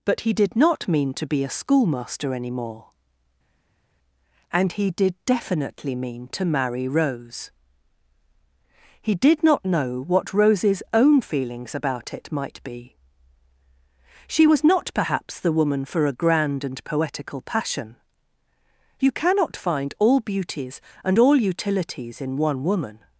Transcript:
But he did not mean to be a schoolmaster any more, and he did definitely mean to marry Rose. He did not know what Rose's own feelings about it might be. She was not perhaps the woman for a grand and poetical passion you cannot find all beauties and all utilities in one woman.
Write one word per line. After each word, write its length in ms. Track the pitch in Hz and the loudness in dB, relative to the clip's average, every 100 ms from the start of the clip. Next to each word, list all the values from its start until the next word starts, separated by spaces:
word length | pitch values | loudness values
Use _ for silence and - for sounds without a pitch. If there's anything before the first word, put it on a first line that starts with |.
But 180 | - - | -2 -2
he 120 | 226 | 0
did 220 | 214 202 | 0 0
not 320 | 220 311 214 - | 4 4 2 0
mean 260 | 156 139 | 0 0
to 140 | 127 139 | -4 -2
be 160 | 143 | -2
a 60 | 135 | -2
schoolmaster 840 | - - 277 208 131 120 - 139 | -6 2 4 4 0 -4 -6 -4
any 180 | 127 123 | -4 -4
more, 380 | 123 117 113 - _ _ _ _ _ _ _ _ _ _ _ _ _ _ _ _ | -6 -6 -10 -18 _ _ _ _ _ _ _ _ _ _ _ _ _ _ _ _
and 200 | 175 190 | -2 -2
he 180 | - 196 | -2 -4
did 240 | - 190 185 | 0 0 0
definitely 720 | - 247 - 170 139 - 147 | -2 -2 0 -4 -4 -6 -6
mean 340 | 127 123 120 123 | -4 -6 -8 -12
to 160 | - | -4
marry 420 | 180 147 127 123 131 | 0 0 0 -2 -2
Rose. 640 | 147 151 120 120 - - _ _ _ _ _ _ _ _ _ _ _ _ _ _ _ | 0 -2 -4 -12 -16 -18 _ _ _ _ _ _ _ _ _ _ _ _ _ _ _
He 140 | - | -4
did 280 | 196 277 320 | 2 4 4
not 240 | 320 294 | 4 2
know 380 | 190 170 127 127 | 2 0 0 -4
what 300 | 151 185 - | 0 0 0
Rose's 500 | 196 208 202 214 196 - | 2 2 4 2 0 0
own 280 | 226 277 294 | 2 6 4
feelings 540 | - 143 127 120 123 | 2 -4 -4 -8 -8
about 380 | 143 139 127 - | -4 -4 -4 -8
it 200 | - - | -12 -6
might 280 | 147 139 - | -6 -6 -10
be. 320 | 135 120 120 _ _ _ _ _ _ _ _ _ _ _ _ - - | -12 -12 -14 _ _ _ _ _ _ _ _ _ _ _ _ -20 -6
She 200 | - | 4
was 180 | 311 302 | 6 6
not 260 | 302 370 - | 4 2 0
perhaps 440 | - - 143 - - | -4 -2 -4 -6 -4
the 120 | 175 | 0
woman 340 | 156 151 139 | 2 0 0
for 220 | 135 170 147 | -2 0 0
a 60 | |
grand 500 | 127 165 160 147 139 | 0 0 2 0 -2
and 200 | 135 160 | -6 -8
poetical 580 | - 151 156 - - 139 | -6 -4 -4 -6 -10 -12
passion 560 | - 220 - - 110 120 _ _ _ _ _ _ _ _ _ _ | -6 -6 -4 -8 -10 -16 _ _ _ _ _ _ _ _ _ _
you 120 | 269 | 0
cannot 440 | - 330 392 339 | 2 0 2 0
find 380 | - 185 147 139 - | -2 -2 -2 -4 2
all 200 | 214 269 | 4 4
beauties 640 | 220 196 180 - 127 - - - | 0 -4 -4 -6 -8 -12 -20 -6
and 160 | - 190 | 0 4
all 180 | 254 285 | 6 6
utilities 840 | 202 185 202 196 180 - 120 - | 2 -2 -2 -2 -2 -8 -12 -8
in 160 | 131 135 | -6 -2
one 260 | 156 135 | -2 0
woman. 340 | 147 202 113 110 _ | -2 -2 -4 -10 _